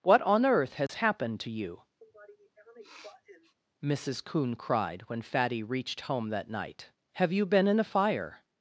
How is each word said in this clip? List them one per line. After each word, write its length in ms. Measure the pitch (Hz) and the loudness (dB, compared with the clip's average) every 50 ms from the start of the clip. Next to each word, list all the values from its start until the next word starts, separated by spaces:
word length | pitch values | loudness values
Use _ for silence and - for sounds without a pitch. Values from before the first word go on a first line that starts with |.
| - | 8
"What 200 | 180 202 254 - | 8 6 6 6
on 240 | 185 202 220 254 | 4 4 4 4
earth 260 | 269 247 175 135 123 - - | 4 4 4 2 0 -2 -4
has 140 | 143 139 - | -4 -4 -2
happened 440 | - 226 220 208 - 131 117 110 101 | 0 0 0 0 0 -4 -4 -4 -6
to 100 | - 123 | -8 -8
you?" 320 | 113 110 101 85 87 - _ _ _ _ - - _ - - - - _ 403 _ _ - - 453 466 480 403 - - - - 622 - - _ - 403 330 _ _ _ _ _ _ _ _ | -6 -6 -6 -6 -8 -12 _ _ _ _ -20 -20 _ -20 -20 -20 -20 _ _ _ _ -20 -20 -20 -20 -20 -20 -20 -20 -18 -18 -18 -20 -20 _ -20 -20 -20 _ _ _ _ _ _ _ _
Missus 400 | - 143 143 135 - 143 127 - | -4 -4 -4 -2 -4 -8 -8 -8
Coon 380 | - - - 160 139 123 117 | -10 -4 -2 -2 -2 -2 -4
cried, 460 | - - - 131 113 101 85 85 90 - | -6 -4 -2 0 0 0 -2 -6 -12 -10
when 180 | - 120 117 | -8 -8 -8
Fatty 420 | 110 - - 135 123 120 120 113 107 | -8 -2 0 0 0 0 -2 -4 -4
reached 380 | 107 127 131 127 - - - | -4 -6 -6 -4 -6 -10 -10
home 260 | - - 143 123 110 | -4 -4 -2 -2 -2
that 220 | 107 107 101 - - | -2 -4 -4 -4 -6
night. 420 | 110 104 90 78 - - - - _ _ _ _ _ | -6 -8 -8 -8 -10 -18 -20 -20 _ _ _ _ _
"Have 180 | - 185 160 | 0 0 0
you 140 | 180 202 208 | 2 -2 0
been 220 | 175 202 196 190 | 4 4 4 6
in 120 | 202 202 220 | 6 4 2
a 80 | 220 | 0
fire?" 580 | - - 202 196 214 180 110 87 78 - - _ _ _ _ | 0 0 2 2 2 0 -2 -4 -6 -10 -16 _ _ _ _